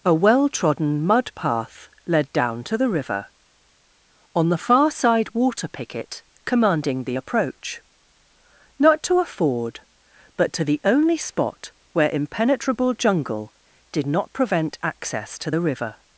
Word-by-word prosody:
A 175 -3 +5
well 230 - +5
trodden 150 - 0
mud 225 +6 +3
path 115 -1 -4 0.2
led 155 -5 +1
down 120 -1 0
to 220 - -2
the 260 +1 +2
river, 130 - -3 1.1
on 165 -1 +3
the 175 - +2
far 250 - +5
side 230 -7 +2
water 245 +1 0
picket - - -10 0.2
commanding 160 - +1
the 125 0 -4
approach, 230 - -3 1.0
not 310 +2 +6
to 360 0 +3
a 360 - +2
ford, 120 - -2 0.6
but - - +1
to - - -1
the 150 -1 0
only 305 +11 +4
spot - - -4 0.2
where 155 -3 +3
impenetrable 255 - 0
jungle 140 - -1 0.4
did 145 -2 -2
not 170 +8 -1
prevent 180 - -1
access - - -5
to 155 - -5
the 160 +1 0
river. 125 -9 -3
170 Hz, 140 wpm, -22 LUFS, 145-245 Hz, 1.1 s, not